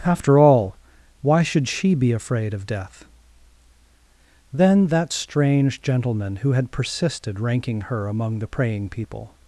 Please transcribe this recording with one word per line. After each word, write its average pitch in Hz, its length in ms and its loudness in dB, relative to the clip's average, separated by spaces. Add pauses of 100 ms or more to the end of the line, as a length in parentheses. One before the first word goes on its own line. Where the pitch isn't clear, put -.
After 147 340 4
all, 131 360 6 (460)
why 156 220 2
should 147 240 0
she - 260 0
be 127 180 2
afraid 110 420 -4
of 98 120 -10
death? 98 400 -10 (1500)
Then 190 360 4
that 160 260 -2
strange 139 720 0
gentleman 117 560 -2
who 139 160 0
had 127 180 -2
persisted - 680 -6
ranking 120 420 -2
her 101 260 -6
among 110 320 -4
the 107 80 -6
praying 107 420 -4
people! 107 460 -12 (120)